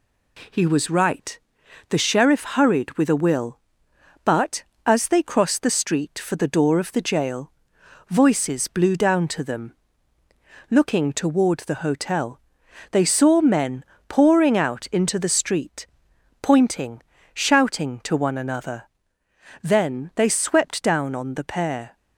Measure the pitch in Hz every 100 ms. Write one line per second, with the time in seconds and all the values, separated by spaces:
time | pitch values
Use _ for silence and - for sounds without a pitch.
0 | _ _ _ - - - 165 156 - 170
1 | 185 - - - _ _ _ - _ 151
2 | - 208 254 294 - - 277 156 123 -
3 | 160 151 170 143 120 - _ _ _ _
4 | _ _ - 170 262 - _ _ - 220
5 | - 349 - - 185 - 254 - - 147
6 | 151 - - 180 160 165 147 165 185 240
7 | - 170 135 127 143 _ _ _ - -
8 | _ 185 277 - - 131 - - 185 185
9 | 202 185 165 - 139 117 113 _ _ _
10 | _ _ _ _ _ - _ 247 294 196
11 | 143 - 170 160 190 170 - 147 160 139
12 | - 180 120 131 _ _ _ - - 196
13 | 175 - 302 330 302 175 135 127 - _
14 | _ - 294 330 311 214 143 120 - 180
15 | 185 196 180 - - 185 - - - _
16 | _ _ _ _ - 277 247 - 123 117
17 | _ _ _ - - 277 254 - 143 120
18 | - 147 139 131 131 127 123 117 - _
19 | _ _ _ _ - - 160 214 160 127
20 | 156 - 220 - - 320 - - 214 160
21 | 139 127 131 131 143 180 165 127 117 _
22 | _